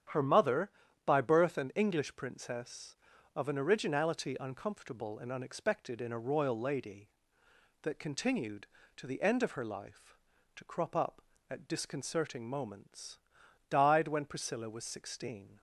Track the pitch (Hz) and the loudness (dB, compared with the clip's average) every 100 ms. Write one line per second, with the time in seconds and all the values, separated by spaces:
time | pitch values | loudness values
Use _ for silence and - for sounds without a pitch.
0 | - 160 139 180 147 131 196 _ _ _ | 0 0 6 6 6 2 -2 _ _ _
1 | - 143 127 160 175 151 131 - 214 165 | 4 4 8 6 6 2 -4 0 2 2
2 | 131 - 131 - - 120 120 - - _ | -4 -8 -10 -10 -8 -8 -8 -16 -18 _
3 | _ - _ - 135 139 139 214 196 147 | _ -20 _ -4 -2 -2 2 2 4 2
4 | 160 156 151 131 135 131 214 208 - 113 | 2 -2 -6 -6 -8 -6 -6 -6 -12 -8
5 | 110 107 123 127 131 - - 208 - 117 | -8 -8 -6 -6 -8 -4 -2 -2 -6 -8
6 | 120 117 120 151 139 113 127 143 110 98 | -6 -4 -2 0 2 0 -2 -2 -6 -16
7 | 104 _ _ _ _ - _ _ 156 - | -20 _ _ _ _ -20 _ _ -8 -6
8 | 160 139 247 247 110 101 - - - - | -6 -2 -2 -2 -4 -8 -16 -20 -20 -14
9 | 135 135 196 247 233 - 113 98 107 - | -8 0 2 2 0 -2 -6 -6 -10 -18
10 | - - _ _ _ - - - 165 170 | -20 -20 _ _ _ -20 -8 -4 0 0
11 | 139 - _ _ _ 131 - 160 - 147 | 0 -4 _ _ _ -12 -4 -4 -4 -6
12 | - 165 151 123 117 139 117 98 - - | -2 -2 -2 -6 -6 -6 -6 -8 -16 -16
13 | - - _ _ - _ _ 147 143 156 | -16 -16 _ _ -20 _ _ 6 8 8
14 | 156 147 143 156 - 120 113 110 - - | 6 0 -2 -6 -6 -4 -6 -8 -10 -10
15 | - - 120 107 95 104 | -12 -8 -8 -8 -14 -20